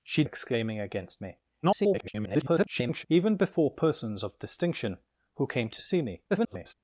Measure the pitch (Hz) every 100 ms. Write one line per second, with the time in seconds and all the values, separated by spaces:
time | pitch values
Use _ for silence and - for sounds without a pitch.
0 | - - 143 - - 117 113 107 101 104
1 | 92 - 98 - _ _ 165 208 202 190
2 | 98 107 104 135 139 165 - - 127 160
3 | - 170 208 202 190 - 143 - 160 147
4 | 113 101 101 _ - - 175 - 110 92
5 | _ _ _ - 139 127 113 - - 185
6 | 127 87 _ 196 233 - - -